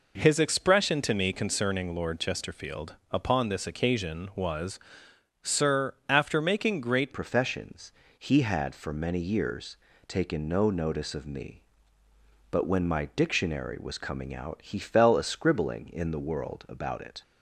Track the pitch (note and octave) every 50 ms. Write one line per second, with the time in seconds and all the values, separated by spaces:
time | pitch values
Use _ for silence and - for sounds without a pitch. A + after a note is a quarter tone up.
0 | _ _ _ - - D#3 D3+ D#3 D#3 - - - - F#3 F#3 G3+ G3 - E3+ D3
1 | C3 - A2+ G2+ F#2 F#2 F#2+ - A2+ G2 - - G#2 G2 G2 F#2+ F#2 F2 E2+ E2+
2 | E2+ E2 E2 E2 - - F2 - - - - - - C#2+ C#2+ - D#2+ - - _
3 | _ _ - F#2+ - - B2 C3 B2 G#2+ G2 F2+ - F#2+ E2+ - - B2 B2+ A2+
4 | G2 E2 D#2 E2 F#2 F#2+ - G2 F#2 E2+ D#2 D2+ E2+ F#2+ - - - - - -
5 | - - - _ _ _ _ _ _ - - - D3 C#3+ C#3 C3+ C3+ B2 - _
6 | _ - C3+ D3 D3 - - D#3 D3+ F3 G3+ G#3+ - A3+ G#3 D#3 A#2+ A#2+ B2 C3
7 | C#3 - - - F2 - - A#2+ C3 - - - - - - - - - _ _
8 | _ _ _ _ - - B2+ D3+ B2+ G#2 F#2+ D#2 C#2+ C2+ C2+ - - D#2 D2+ D2+
9 | E2 E2+ F2+ F2+ E2+ F#2 G#2+ G#2+ D2+ A#1+ A#1 D2 - - - _ _ _ _ _
10 | - - - G2 F2 - E2+ D#2 D2+ D#2 E2+ F#2+ G#2+ G#2+ G2 E2+ D#2+ D#2+ D2+ D2+
11 | D2 - - D#2 C#2+ D2 C#2 C2+ A#1 - - - _ _ _ _ _ _ _ _
12 | _ _ _ _ _ - _ _ _ _ - F2+ - - F#2+ F#2 F2+ E2+ E2 D2+
13 | D2+ C#2+ _ - D#3 D#3+ - - G2+ E2+ D#2 C#2 B1 A#1+ A#1+ - - - - -
14 | - - C#2 C2+ C2 C2+ C2 B1 C2+ D2+ - - - - - G2 - - - A2
15 | A#2 A#2 A2 D2 - - - - - D#3 D#3+ G2+ D#2+ C2 A#1 G#1+ - - - D#2+
16 | E2+ E2 D#2+ D2+ C#2+ D2+ D#2+ C#2+ B1 - - - - - B1 C2 D2 C2+ B1 -
17 | - A#1+ - - - _ _ _